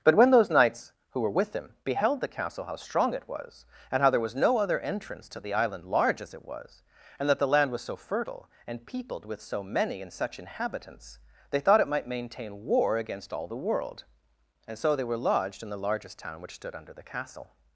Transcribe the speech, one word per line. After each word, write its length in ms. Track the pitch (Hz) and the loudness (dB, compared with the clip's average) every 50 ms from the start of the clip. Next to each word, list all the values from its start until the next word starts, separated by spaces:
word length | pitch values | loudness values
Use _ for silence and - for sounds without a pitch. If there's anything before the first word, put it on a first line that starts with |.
| _ | _
But 120 | 156 156 | 8 8
when 160 | 190 240 262 | 10 8 10
those 180 | 262 240 208 - | 10 8 6 8
knights 440 | 165 143 123 113 - - - - _ _ _ _ | 8 6 6 6 4 -4 -18 -20 _ _ _ _
who 100 | _ 131 | _ -2
were 80 | 113 104 | -2 0
with 240 | 104 160 214 - - | 2 0 0 0 -4
him 220 | - 73 - - _ _ | -8 -8 -8 -20 _ _
beheld 380 | 135 123 - 196 240 294 254 | -4 0 2 2 0 2 0
the 60 | 151 | -4
castle 380 | - - - 95 85 - - 90 | -6 -4 -6 -6 -6 -6 -8 -8
how 100 | 87 85 | -8 -8
strong 380 | - - - - 170 226 254 151 | -10 -10 -4 0 0 0 0 -2
it 140 | 90 - | -6 -8
was, 380 | - 76 - - - - - - _ - - - - | -8 -10 -10 -10 -12 -18 -20 -20 _ -20 -20 -10 -4
and 100 | 127 131 | 0 4
how 80 | 143 135 | 4 6
there 100 | 127 120 | 6 4
was 160 | 113 110 107 | 0 -2 0
no 220 | 131 156 226 262 | 2 2 2 4
other 220 | 226 208 180 165 127 | 2 0 0 -2 -2
entrance 500 | - 135 185 208 - - 101 80 - - | -2 -4 -6 -6 -6 -10 -12 -12 -12 -14
to 100 | - - | -14 -10
the 140 | 98 104 98 | -6 -2 0
island 320 | 107 117 107 98 87 82 | 0 0 0 -2 -8 -6
large 360 | 92 98 123 196 247 190 117 | 0 2 2 2 2 -2 -4
as 120 | 101 - - | -8 -12 -12
it 120 | 76 - | -14 -12
was, 380 | - 62 57 - - - - _ _ _ _ - - - _ | -10 -10 -10 -10 -14 -20 -20 _ _ _ _ -20 -20 -10 _
and 100 | 139 147 | 2 2
that 100 | 143 - | 4 4
the 80 | 147 | 4
land 240 | 131 143 147 143 131 | 4 6 4 4 4
was 100 | 123 113 | 0 -6
so 140 | - - 101 | -6 -8 -10
fertile, 540 | - - - 190 233 233 - - - - _ _ _ _ | -10 -8 -6 -4 -4 -4 -6 -10 -12 -14 _ _ _ _
and 200 | - 120 120 - | -10 -10 -10 -10
peopled 400 | - - 254 247 - 101 82 98 | -10 -10 -10 -8 -8 -10 -10 -8
with 160 | 107 107 - | -8 -10 -10
so 200 | - - 123 104 | -6 -6 -6 -6
many 400 | 95 95 107 160 214 190 113 92 | -6 -4 -2 -2 -2 -2 -4 -8
and 100 | 95 92 | -10 -14
such 280 | - - 131 120 - - | -6 -6 -6 -6 -6 -12
inhabitants, 800 | 90 - - - 233 233 139 90 - - 71 - - - - - - - _ _ _ _ | -14 -14 -8 -8 -8 -6 -6 -8 -10 -12 -18 -18 -18 -20 -20 -20 -20 -20 _ _ _ _
they 80 | - 143 | -4 2
thought 220 | 139 190 208 220 | 6 6 6 6
it 60 | 190 | 6
might 200 | 139 147 147 - | 2 0 -4 -2
maintain 580 | 123 123 123 120 117 - - 117 107 101 101 107 | -4 -6 -6 -6 -8 -10 -10 -10 -10 -10 -12 -4
war 320 | 135 226 254 - 98 110 | 0 0 2 2 2 0
against 340 | 113 113 113 101 101 - - | 0 -2 -4 -8 -8 -8 -8
all 160 | - 78 82 | -8 -8 -8
the 80 | 87 113 | -8 -8
world; 500 | 127 156 202 226 98 71 - - - - _ _ _ _ _ _ _ _ _ _ _ _ | -6 -4 -2 -2 -2 -4 -6 -10 -14 -20 _ _ _ _ _ _ _ _ _ _ _ _
and 120 | - 113 - | -14 -10 -2
so 160 | - 156 151 | 0 0 2
they 80 | 135 127 | 2 0
were 140 | 117 117 | -2 -2
lodged 440 | 113 127 180 214 127 95 101 104 - | 0 0 2 2 2 0 -2 -6 -8
in 80 | 113 104 | -10 -8
the 80 | 104 | -6
largest 400 | 98 95 101 107 104 - 92 - | -4 0 0 0 -2 -4 -10 -16
town 240 | - - 82 80 82 | -12 -10 -10 -10 -10
which 140 | 90 - - | -12 -14 -12
stood 180 | - - - - | -10 -10 -10 -10
under 200 | 80 78 80 73 | -10 -14 -14 -18
the 100 | 76 73 | -18 -16
castle. 480 | - - 123 131 - - 80 - - _ _ _ _ _ | -10 -10 -10 -10 -10 -12 -16 -16 -16 _ _ _ _ _